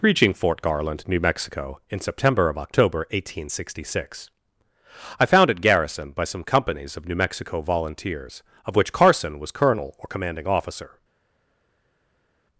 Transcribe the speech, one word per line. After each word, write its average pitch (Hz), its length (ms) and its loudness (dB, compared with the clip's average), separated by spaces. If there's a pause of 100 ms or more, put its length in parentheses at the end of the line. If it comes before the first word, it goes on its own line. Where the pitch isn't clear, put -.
Reaching 160 320 4
Fort 82 300 -2
Garland, 78 440 -2
New 90 120 0
Mexico, 78 600 -4 (120)
in 101 80 -6
September 98 500 0
of 76 80 -4
October, 80 540 0
eighteen 82 400 -8
sixty - 460 -10
six, - 360 -8 (880)
I 131 60 6
found 180 260 6
it 90 80 -2
garrisoned 80 560 2
by 85 80 -2
some 85 220 -6
companies 76 500 -2
of 78 100 -12
New 87 120 -4
Mexico 90 420 -4
Volunteers, 80 800 -4 (240)
of 98 120 0
which - 160 2
Carson 82 460 4
was 76 120 -10
Colonel 107 480 0
or - 80 -12
commanding 85 400 -6
officer. 85 520 -4 (1600)